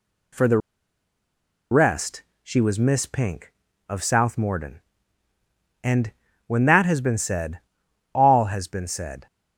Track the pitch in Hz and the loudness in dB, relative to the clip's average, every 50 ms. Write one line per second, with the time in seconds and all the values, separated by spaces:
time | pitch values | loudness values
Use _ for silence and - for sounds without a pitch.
0 | _ _ _ _ _ _ _ - 131 120 117 107 _ _ _ _ _ _ _ _ | _ _ _ _ _ _ _ 0 2 2 2 2 _ _ _ _ _ _ _ _
1 | _ _ _ _ _ _ _ _ _ _ _ _ _ _ 113 143 156 120 80 73 | _ _ _ _ _ _ _ _ _ _ _ _ _ _ 2 4 4 2 0 -4
2 | - - - - _ _ _ _ _ - - 131 110 107 98 104 117 131 139 127 | -8 -10 -12 -16 _ _ _ _ _ -2 0 0 2 2 0 2 2 0 0 0
3 | - - - - 127 98 82 - - _ _ _ _ _ _ _ _ - 101 95 | -2 -6 -4 -4 -4 -4 -4 -8 -16 _ _ _ _ _ _ _ _ -10 -8 -8
4 | - - 127 117 120 117 - - 110 101 95 87 78 69 69 80 _ _ _ _ | -4 0 2 2 2 0 -2 -4 -4 -4 -4 -6 -8 -10 -16 -20 _ _ _ _
5 | _ _ _ _ _ _ _ _ _ _ _ _ _ _ _ _ - 123 123 123 | _ _ _ _ _ _ _ _ _ _ _ _ _ _ _ _ -4 -2 0 0
6 | 113 107 _ _ _ _ _ _ _ - 117 117 123 143 160 185 196 175 170 139 | -2 -4 _ _ _ _ _ _ _ -4 0 2 4 4 4 4 4 2 -2 -2
7 | 127 131 113 107 - - 101 87 82 78 82 - _ _ _ _ _ _ _ _ | -2 -2 -4 -4 -4 -4 -4 -6 -6 -8 -10 -14 _ _ _ _ _ _ _ _
8 | _ _ _ 131 135 139 135 123 110 101 101 101 92 - - 95 90 87 - - | _ _ _ 2 4 6 6 4 2 0 -4 -6 -8 -8 -8 -8 -8 -8 -8 -8
9 | 87 73 67 69 - _ _ _ _ _ _ | -8 -10 -12 -14 -18 _ _ _ _ _ _